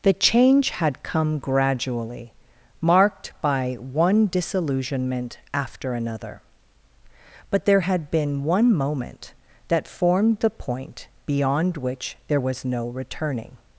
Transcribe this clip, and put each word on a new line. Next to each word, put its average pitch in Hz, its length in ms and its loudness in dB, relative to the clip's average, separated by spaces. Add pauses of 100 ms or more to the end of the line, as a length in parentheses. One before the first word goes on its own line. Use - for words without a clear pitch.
The 196 100 4
change 262 580 4
had 151 320 -2
come 156 340 0
gradually, 123 960 -2 (480)
marked 185 580 2
by 131 400 0
one 170 460 2
disillusionment 135 1120 -2 (160)
after 135 400 -6
another; 117 480 -6 (1080)
but 196 160 2
there 196 140 6
had 170 300 0
been 143 340 0
one 208 300 4
moment 143 600 -4 (340)
that 165 180 0
formed 202 540 2
the 220 100 2
point - 580 -8 (180)
beyond 143 500 0
which 127 420 -6 (100)
there 147 120 2
was 131 240 -4
no 123 240 -2
returning. 131 680 -6 (220)